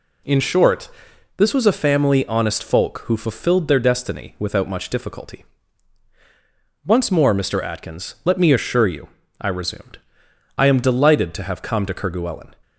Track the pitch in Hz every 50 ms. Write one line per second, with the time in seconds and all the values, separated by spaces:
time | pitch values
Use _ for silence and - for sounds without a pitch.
0 | _ _ _ _ _ 139 143 135 - - - 185 175 113 92 - - - - -
1 | - - - _ _ _ _ - 196 220 - 269 226 214 - - - 147 143 143
2 | 147 143 139 135 131 - 110 113 113 107 - - - - - 117 95 - - -
3 | - - 117 107 - 113 - - - 170 180 185 160 147 147 131 113 123 123 -
4 | - - 80 76 60 - _ _ 104 101 - 101 92 87 95 90 - - - 123
5 | - - - - - - - - _ _ _ _ _ _ _ _ _ _ _ _
6 | _ _ _ _ _ _ _ _ _ _ _ _ _ _ _ _ _ 147 214 262
7 | - - 185 170 143 120 101 98 95 - - 92 90 90 85 - - 85 82 82
8 | - - - _ _ 165 185 - 180 160 139 113 - - - 123 113 95 82 71
9 | 76 - _ _ _ _ _ _ - 101 92 90 87 - - - - - - -
10 | _ _ _ _ _ _ _ _ _ _ _ - 135 139 135 127 123 135 123 127
11 | 139 151 156 123 98 82 - - 95 101 92 - - - 117 107 101 90 90 -
12 | - 92 85 90 85 87 80 67 73 - - _ _ _ _